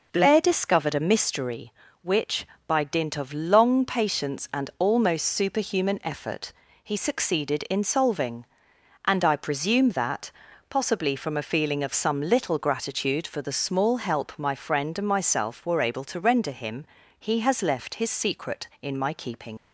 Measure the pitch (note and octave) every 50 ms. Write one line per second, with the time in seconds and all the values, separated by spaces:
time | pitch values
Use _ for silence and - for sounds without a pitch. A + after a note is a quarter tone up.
0 | _ _ - E3+ F3+ C#4 D4 D#4+ - F4 E4+ - - - F#3 D#3+ C#3 D3+ D3 C#3+
1 | D#3 F3 G#3+ G#3+ - - - D3+ C3 B2 A#2 A2+ A#2 A#2 _ _ - - _ _
2 | _ E3+ F#3+ A3 - - - - - _ - _ _ - D#3+ D#3 D3 C#3+ - E3
3 | D#3+ D#3 - D3 C#3 C3 D3 D3 D#3+ E3+ G3 G#3+ A#3 B3 B3+ C4 B3+ - - B3
4 | G#3+ G3+ - - D3 C#3 C#3 - - - - C#3+ C#3 C3 _ _ F3+ G3+ A3 A#3+
5 | A3+ F#3 E3 D#3 - - - - G3 G3 - A3 G3+ - - F#3 F#3 G3 G3 -
6 | - - C#3+ - - G#2+ - - - - - _ _ _ _ _ _ - G#3 G3+
7 | - - C#4+ - - - F#3 D#3 D3 C3+ D3 D3+ - - F#3+ G3+ G#3 - - C4+
8 | C4+ B3+ G3+ E3 C3+ A#2+ A#2 A#2 A#2+ _ _ _ _ _ _ _ _ _ _ _
9 | - F#3 G3 F#3 F3 D#3+ D3+ - - - D3 C3+ D3 G3 A3+ B3+ C4+ B3 F#3 C3+
10 | A#2 B2 C#3+ - - - _ - - - - - _ _ - C4 B3 - A3+ F3+
11 | D#3+ C#3+ C#3 C3+ - D#3 D3+ D3 C#3+ - - D#3+ D3+ D3 D3 C#3+ C#3+ C#3 - -
12 | - D#3+ C#3+ C#3 C#3+ E3+ A3 B3+ - - E3 C#3+ - C#3+ C3+ A#2+ - - C3 -
13 | - C#3 C3+ D#3 E3 - - D3 C#3+ C#3+ C3+ - - - F#3 F#3 G3+ A3+ B3 A#3+
14 | - G3 D#3+ D3 - - - - D3 C#3+ C#3 - - - D#3 C#3+ C#3+ D#3 D#3+ -
15 | G3+ G#3 G3 G3 F3+ - - C3+ G#2+ A2 A#2+ - - E3+ F3 D#3+ B2 A#2 A#2 C3+
16 | B2+ - - F3 E3+ A3 B3+ B3 G3+ D3 B2+ - A#2+ A2 A2 C3 D#3 _ - _
17 | _ _ _ _ - G#3+ A3+ A#3 G#3+ C4 C4 - G3+ E3 C3+ B2 - - - -
18 | A3+ A3+ - - - G#3 - - - - - _ - - - _ - C#3+ C3+ C3+
19 | C3+ C#3 D#3+ - - B2+ A#2 _ - A#2 A2 A2 _ _